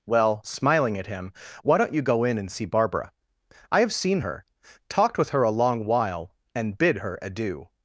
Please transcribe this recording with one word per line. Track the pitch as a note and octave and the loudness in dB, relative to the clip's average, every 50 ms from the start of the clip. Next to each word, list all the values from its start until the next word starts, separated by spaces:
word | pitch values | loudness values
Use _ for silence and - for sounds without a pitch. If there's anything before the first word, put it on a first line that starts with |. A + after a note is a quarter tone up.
| _ | _
"Well," | G#2 A2+ A#2 A2 A2 G#2+ G#2+ - | 2 2 4 4 4 2 -2 -6
smiling | - - - B2+ C#3 D#3 D#3+ C#3 A#2 G#2 | -14 -8 0 2 2 4 4 2 0 -2
at | F#2+ F#2 | -4 -6
him, | - G#2 F#2 F#2 F#2 - - - - - - | -8 -10 -10 -10 -12 -14 -18 -20 -20 -20 -4
"why | - C3+ D#3 | 2 2 4
don't | F#3+ A#3 - | 4 2 0
you | C#3+ D3+ | 0 -2
go | C3 C3 A#2+ A2+ A#2+ | 2 2 2 2 2
in | B2 A#2+ G#2+ | 0 0 -2
and | G2 F#2 | -4 -6
see | - - A2 | -6 -8 -6
Barbara?" | E2+ - A2 A2 G2+ F#2+ D#2 - - _ _ _ _ _ _ _ _ - - - _ | 0 2 2 2 2 0 -4 -6 -6 _ _ _ _ _ _ _ _ -20 -20 -6 _
"I | - F#3+ | 2 2
have | A#3 A3 | 2 2
seen | - - - F#3 G3 F#3 | 0 -2 -2 0 0 0
her, | - F#2 C2+ - _ _ _ _ _ - - _ _ _ | -2 -4 -8 -10 _ _ _ _ _ -20 -20 _ _ _
talked | - - G3+ - - - | 2 2 2 2 2 -2
with | D#3 - | -2 0
her | - C#3 | 2 2
a | B2 A2 | 2 2
long | G#2+ A2+ A#2+ B2 A#2+ A#2 G#2+ | 2 2 2 2 0 -2 0
while, | G#2 A2+ B2 A2+ G2 F2+ E2+ F2+ G2 _ _ _ _ _ | 0 0 0 0 -2 -4 -8 -10 -12 _ _ _ _ _
and | A#2+ A2+ G#2+ F#2+ - | -4 -4 -4 -2 2
bid | E3 F3 C3 | 2 2 2
her | G2 F#2+ G2+ F2+ - | 0 -4 -8 -8 -8
adieu. | - G2 F#2 G#2+ A2+ G2+ E2+ C#2 - _ _ _ | -10 -10 -6 -6 -4 -4 -6 -8 -12 _ _ _